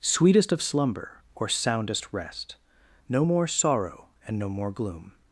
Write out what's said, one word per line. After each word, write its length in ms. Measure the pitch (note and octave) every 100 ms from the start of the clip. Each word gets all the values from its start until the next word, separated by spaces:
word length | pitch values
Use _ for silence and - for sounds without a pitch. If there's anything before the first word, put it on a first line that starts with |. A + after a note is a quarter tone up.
Sweetest 480 | - - E3+ G3+ -
of 120 | E3
slumber, 580 | - D3 C#3 G2 - - _
or 120 | - G#2+
soundest 640 | - B2+ A2+ G#2+ G2+ -
rest, 440 | G2+ D#2+ - - - _ _ _ _ -
No 160 | B2+
more 240 | E3 F3 E3
sorrow, 600 | - D#3 B2+ F2+ - - _ -
and 100 | G#2+
no 100 | G2+
more 220 | G2 G2+
gloom. 440 | G2 G#2+ E2 F#2 _ _